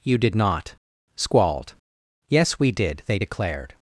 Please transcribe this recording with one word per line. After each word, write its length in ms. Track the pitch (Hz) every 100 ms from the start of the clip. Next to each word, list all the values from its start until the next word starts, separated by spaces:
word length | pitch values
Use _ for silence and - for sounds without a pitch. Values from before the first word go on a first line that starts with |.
"You 140 | 131 123
did 180 | 117
not!" 400 | 110 104 80 - - _ _ _
squalled. 600 | - - 123 90 71 - - _ _ _ _ _
"Yes, 300 | 147 170 -
we 120 | 139
did!" 320 | 107 92 76 -
they 120 | 101
declared. 580 | 98 - 92 71 67 - _